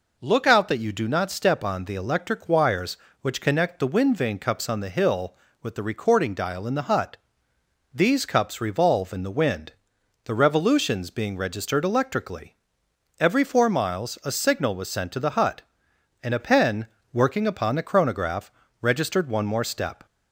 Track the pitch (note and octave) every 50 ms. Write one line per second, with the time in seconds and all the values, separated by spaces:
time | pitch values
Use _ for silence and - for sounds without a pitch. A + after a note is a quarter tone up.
0 | _ _ _ _ A#2+ C3+ G3+ C4 C4 C#4 B3 G#3+ F#3+ - D#3+ A#2 A2+ G#2+ G2 G2+
1 | A2 A2 C#3 E3+ G3 F#3 - - - G3 D#3+ - A#2+ G2+ F#2+ F#2 F#2 F#2+ G2+ F#2+
2 | F#2 A2+ D3+ F3+ - - A3+ G#3+ - - E3 D#3+ D3+ B2+ G2+ F2+ F2+ F2 - _
3 | - _ _ _ - C3+ - - - D3 C#3+ D#3 F3 E3+ - _ C#3 B2+ D3 A3
4 | C#4 C#4 B3 F3 C3 A2+ G#2 F#2+ - B2+ A2 - - - A2+ G#2+ G2 F#2+ F2+ E3+
5 | G3 F3 G#2+ F2+ F#2 F2+ _ _ _ _ _ _ - A#2 - - G2+ A2 G#2+ -
6 | - A3+ A#3 A3+ E3+ A2 F#2+ - F#2+ F2+ F2+ F#2 G2+ A#2 C3+ D3 C3 - A3 D#3+
7 | F#2+ - - _ _ _ _ _ _ _ _ _ _ _ _ _ _ _ - B2+
8 | F3+ A#3+ C#4 C4 - - - B2+ G#2 - - - A#2 G#2+ G2 - F3 F3 C#3 G2+
9 | F#2+ - G#2 F#2 F#2 G2 G2 C3+ D#3+ C#3+ F#2+ D#2 D#2 - _ _ _ _ _ _
10 | _ _ _ _ _ - A2+ G#2+ C#3 D3+ D3 D#3+ D#3+ A3 C#4+ D4 - - A#2 F#2+
11 | F2+ F2 _ A#2+ G#2+ G#2 G2 F2+ F#2+ F#2 F2 G#2 - - C#3 D3 D#3 F#3 G#3+ B3+
12 | C4+ C4 - A#2+ - - F#2 D#2+ - - _ _ _ _ _ _ _ _ _ _
13 | _ _ _ _ D#3 E3+ F#3+ C4+ C#4 - - A#3+ A#3+ A3+ G3 C#3 G#2+ F#2 F2+ F#2
14 | A#2 B2 - - - C#3+ - - - C#4 C#4+ C#4 D#3 A2+ G2 F2+ F#2 - - G#2
15 | F#2 F2 - B2+ C3+ D3+ - A3+ G3+ A2 - - _ _ _ _ _ _ _ _
16 | _ _ _ _ - A#2+ A#2+ A#2+ - - B3 C#4 G3+ B2+ G#2 G#2+ A2 _ _ _
17 | _ _ - A#2+ B2 C#3 - G#3 G#3+ G#3+ - - A2+ A2 B2 D#3+ D#3+ - - G3
18 | E3 B2+ G2 G2+ F2+ E2 E2+ - - - _ _ _ _ _ _ - A#2+ B2+ C#3+
19 | D#3 - - F#3+ F3 C3 A2 G#2+ G#2 G#2 G#2+ A2+ A#2 - - - G2 E2+ - _
20 | - _ _ _ _ _